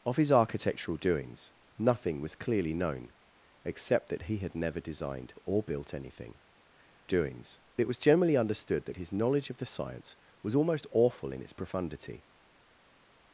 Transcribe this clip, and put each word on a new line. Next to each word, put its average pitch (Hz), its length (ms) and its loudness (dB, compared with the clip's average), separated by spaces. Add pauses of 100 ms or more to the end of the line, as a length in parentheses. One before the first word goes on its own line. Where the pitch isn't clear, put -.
Of 127 140 0
his 147 140 4
architectural 110 640 4
doings, 67 560 -2 (240)
nothing 107 440 2
was 76 140 -6
clearly 95 380 0
known, 76 380 -2 (520)
except - 460 0
that 82 140 -4
he 101 160 -4
had 90 160 -6
never 82 240 -2
designed 69 560 -8 (100)
or 101 160 2
built 71 320 -6
anything; 67 460 -12 (640)
doings 69 560 -2 (200)
it 113 80 2
was 123 100 -4
generally 165 380 6
understood 104 480 0
that 64 100 -10
his 85 160 -10
knowledge 123 400 0
of 123 60 -10
the 127 80 -8
science - 500 -6 (280)
was 107 120 -2
almost 156 380 2
awful 113 400 4
in 65 100 -8
its - 100 -12
profundity. 82 720 -6 (1120)